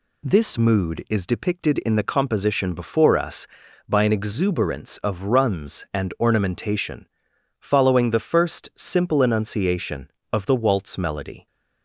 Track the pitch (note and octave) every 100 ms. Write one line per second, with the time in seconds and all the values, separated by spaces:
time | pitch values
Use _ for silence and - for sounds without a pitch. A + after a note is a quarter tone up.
0 | _ _ C3+ G3 A3+ - A2+ A2 E2+ E2
1 | - G#2+ F2 A#2 - F3 D3+ C#3+ - G#2+
2 | - C#3+ C3+ G#2+ G2+ - F#2+ E2+ - -
3 | D#3 E2+ D2 - - - - _ - G#2
4 | G#2+ G#2 G#2 G#2+ G3 E3 F2+ C#2+ - -
5 | G#2 F2 G2 B2+ C3+ F2 C#2+ - - G2
6 | F#2+ - A#2 A2+ G2 F2 G#2+ G#2 - C2
7 | - _ _ _ _ _ - C#3 C3 B2+
8 | A#2+ A2 - E3+ E3+ - - - - F3+
9 | F3 D3+ B2+ A2 A2 A2 F#2 F2+ - C#2
10 | C2 _ _ G#2+ G2 B2+ A2 G2 - -
11 | E2+ D2+ C#2 A#1 _ _ _ _